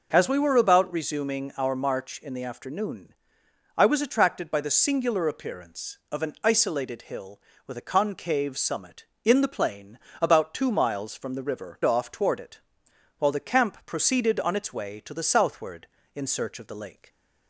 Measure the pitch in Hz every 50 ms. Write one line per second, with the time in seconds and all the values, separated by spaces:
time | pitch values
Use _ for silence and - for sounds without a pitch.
0 | _ _ - 175 180 - 269 285 285 294 269 247 208 - - 180 - - 175 170
1 | 143 - 151 147 143 139 139 135 135 139 - - 135 131 131 131 135 139 131 131
2 | 131 - - - - 147 131 127 127 123 120 - - 131 143 185 220 175 123 98
3 | - - _ _ _ _ _ _ _ _ _ _ _ _ _ - 185 226 294 269
4 | 294 - - 226 202 175 - - 175 156 - 147 143 147 - - - 294 277 269
5 | 240 247 220 190 165 156 147 - - 139 - 180 175 170 - - - - - _
6 | _ _ - 147 151 156 143 - - 220 226 - - 190 160 143 135 120 120 113
7 | - - 131 110 98 95 101 _ _ _ _ _ _ - 120 123 - - - 185
8 | 214 208 190 - - 175 156 143 143 143 131 - - - 143 110 92 87 - -
9 | - _ _ _ _ 214 254 277 277 269 - - 165 123 101 101 101 101 110 -
10 | - - - - 170 160 165 160 151 - - - 269 262 220 170 131 117 107 101
11 | 107 110 - - - 131 131 135 127 143 131 - 92 90 85 _ - 135 117 123
12 | 123 - - - 202 185 135 - 90 - - - _ _ _ _ _ _ _ _
13 | _ _ _ _ 147 143 135 147 _ - - 254 247 202 - - _ - - 156
14 | - - 262 254 208 226 208 - - 170 185 202 - - - 117 104 101 104 107
15 | _ - 147 160 160 - - 233 196 143 - - 117 98 87 82 - _ _ _
16 | _ _ _ 143 139 127 - - 120 107 - - 110 - 107 104 104 95 - _
17 | - - _ _ _ _ _ _ _